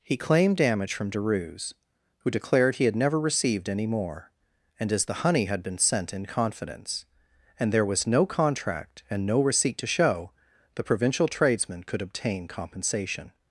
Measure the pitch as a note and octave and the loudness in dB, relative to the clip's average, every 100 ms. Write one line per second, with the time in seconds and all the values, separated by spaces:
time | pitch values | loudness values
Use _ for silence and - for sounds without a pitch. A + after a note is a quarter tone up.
0 | - C3 - D#3+ F#3+ F#3+ C3+ G#2+ G2 - | -2 -4 2 4 4 4 2 2 -2 -4
1 | G2+ G#2 G#2+ G2+ E2 D2+ - - _ _ | -4 -2 0 0 -2 -10 -12 -14 _ _
2 | _ _ C3 A2+ - C3+ B2+ - B2+ G#2+ | _ _ -2 -2 2 4 4 4 2 2
3 | C#3 D#3 D#3 - C3+ G#2 F#2 G2+ A2 A2 | 2 2 0 0 0 0 -2 -2 -2 -2
4 | F2+ D#2 - _ _ _ _ _ G#2+ G#2 | -4 -8 -14 _ _ _ _ _ -2 0
5 | - G2+ E3+ E3 F#2+ G2+ F#2 F2+ - A2+ | 0 0 2 2 0 -4 -6 0 0 0
6 | F2 F#2+ G2 - A2+ - - - - - | -4 -8 -6 -2 -2 -2 -12 -10 -10 -10
7 | - _ _ _ _ _ A2+ A2 G2+ G2 | -10 _ _ _ _ _ 2 2 2 0
8 | - B2 F#3 - D#3 C3+ - D#2+ - - | 2 4 4 2 2 0 -4 -6 -10 -20
9 | _ G2+ G2 A#2+ C#3 - C#3+ - A#2 - | _ -4 0 2 2 2 0 -2 -4 2
10 | E3 F2+ E2+ _ _ _ _ - - G#2+ | 2 2 -8 _ _ _ _ -10 -2 2
11 | A#2+ - D#3+ - D3 A2+ - F2 - G#2 | 2 2 0 2 2 2 -2 -6 -6 -6
12 | F#2+ - A#2+ F#2+ F2 - E2+ F#2+ - A2 | -6 -4 -4 -4 -6 -10 -8 -6 -4 -2
13 | F#2+ - D#2+ _ _ | -4 -8 -10 _ _